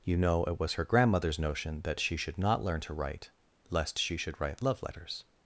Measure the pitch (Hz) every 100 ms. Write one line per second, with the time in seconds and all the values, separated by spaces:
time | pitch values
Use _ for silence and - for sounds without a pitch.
0 | - 87 90 85 - 85 82 - 82 117
1 | 123 92 85 78 78 73 82 76 80 76
2 | - 82 - 76 98 117 101 80 - 78
3 | 69 - - _ _ _ _ 85 76 -
4 | - 85 - - 73 78 131 123 - -
5 | 82 - - _